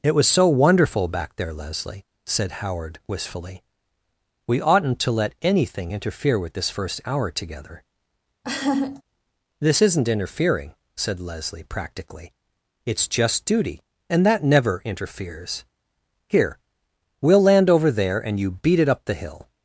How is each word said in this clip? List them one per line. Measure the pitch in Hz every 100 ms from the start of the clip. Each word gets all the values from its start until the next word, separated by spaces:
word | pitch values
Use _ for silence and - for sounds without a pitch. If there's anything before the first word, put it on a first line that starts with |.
"It | 147
was | 156 131
so | - 185
wonderful | 131 151 185 156 107 90
back | 87 78
there, | - 82
Leslie," | 78 76 78 - 98 _ _
said | - - 95
Howard | - 98 87 80 80
wistfully. | - 95 - 90 87 92 _ _ _ _ _ _ _ _ -
"We | 123
oughtn't | 151 196 147 123
to | -
let | 113 107 -
anything | 170 196 117 - 87
interfere | 101 104 - 143 113
with | 85
this | - -
first | - 95 -
hour | - 143 101
together." | - 82 73 71 80 _ _ _ _ _ _ - - 269 277 269 - _ _ _ _ _ _
"This | 151 147
isn't | 214 165 117
interfering," | 107 113 - 175 98 73 - _ -
said | - 92
Leslie | 87 82 - 85
practically, | 82 - 82 - - 80 82 _ _ _ _ _ -
"it's | 110 -
just | - 117 -
duty, | - 226 131 76 _ _ _
and | 170 190
that | 220
never | 143 143 117 90
interferes. | 113 95 98 - 92 82 90 - _ _ _ _ _ _ _
Here, | 196 87 - _ _ _ _ _ _
we'll | 147 196
land | 196 196 185
over | 170 156
there | 107 95 98
and | 110 101
you | 98
beat | 90 151 175
it | 143
up | 127 -
the |
hill! | 101 78 - - _